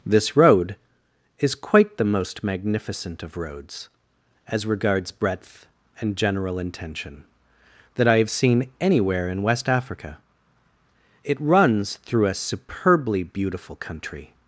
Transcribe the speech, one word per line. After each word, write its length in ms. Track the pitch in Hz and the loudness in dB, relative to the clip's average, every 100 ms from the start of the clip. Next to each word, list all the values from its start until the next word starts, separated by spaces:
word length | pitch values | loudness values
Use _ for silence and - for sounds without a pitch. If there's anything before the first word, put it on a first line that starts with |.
This 300 | - 107 - | 4 2 4
road 420 | 139 160 101 90 101 _ _ _ _ _ _ | 6 6 6 2 -8 _ _ _ _ _ _
is 160 | 139 | -4
quite 440 | - - 214 208 - | -4 2 4 4 0
the 60 | |
most 400 | 104 101 92 - | 0 0 -2 -6
magnificent 760 | 104 92 104 107 - - 95 80 | -6 -4 -4 -4 -6 -10 -10 -12
of 160 | 85 87 | -10 -8
roads, 520 | 80 71 71 - - _ _ _ _ _ - | -8 -10 -14 -18 -18 _ _ _ _ _ -6
as 180 | 110 | -6
regards 460 | 107 104 107 95 95 | -2 0 0 0 -2
breadth 560 | - 101 92 - - - _ _ - | -4 -4 -4 -12 -20 -20 _ _ -6
and 180 | 110 95 | -6 -2
general 400 | 107 98 92 90 | -2 0 -4 -4
intention, 680 | 90 - 85 80 - 71 - _ _ _ _ _ _ | -6 -8 -12 -12 -14 -18 -20 _ _ _ _ _ _
that 120 | - 117 | 0 4
I 100 | 113 | 4
have 140 | 110 | 2
seen 400 | - 131 120 127 _ | 2 2 2 0 _
anywhere 480 | 185 156 95 92 90 | 2 2 2 0 -2
in 160 | 92 | -2
West 240 | 104 117 - | -2 -2 0
Africa, 520 | 127 127 - 76 78 _ _ _ _ _ _ _ _ _ _ | -2 -2 -12 -12 -16 _ _ _ _ _ _ _ _ _ _
it 140 | - 143 | -6 -4
runs 560 | 147 185 165 107 101 - | 4 6 6 4 -2 -8
through 300 | - 120 101 | -2 0 2
a 60 | |
superbly 880 | 95 - 101 - - 185 170 123 98 | 0 -6 -8 -10 -2 2 2 2 -4
beautiful 520 | 87 98 98 82 - | -4 -4 -4 -6 -12
country. 600 | 78 - 78 - 73 73 _ | -14 -12 -12 -12 -14 -18 _